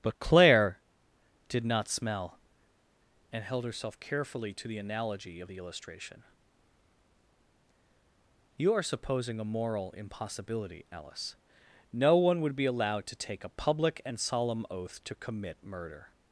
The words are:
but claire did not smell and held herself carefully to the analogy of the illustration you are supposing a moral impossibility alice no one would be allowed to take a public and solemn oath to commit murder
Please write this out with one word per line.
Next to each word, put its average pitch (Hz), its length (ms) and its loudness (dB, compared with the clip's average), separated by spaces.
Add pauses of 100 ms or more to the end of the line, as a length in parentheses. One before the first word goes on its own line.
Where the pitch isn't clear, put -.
but - 180 -4
claire 120 600 8 (680)
did 120 180 -2
not 113 220 0
smell 104 520 -4 (920)
and 113 120 -8
held 123 200 -4
herself 113 360 -8
carefully 131 540 -4
to - 140 -10
the 110 100 -4
analogy 101 640 -6
of 90 80 -12
the 92 120 -12
illustration - 680 -12 (2250)
you 180 160 4
are 202 100 4
supposing 120 580 -2
a 107 40 -4
moral 107 480 -2
impossibility 101 1000 -8
alice - 440 -12 (560)
no 139 240 6
one 175 240 6
would 147 140 0
be 135 100 0
allowed 107 420 0
to - 100 -12
take - 280 -8
a 95 40 -10
public 156 560 0
and 123 140 -6
solemn 120 520 0
oath 92 340 -8
to 110 100 -8
commit 101 480 -8
murder 85 500 -12 (180)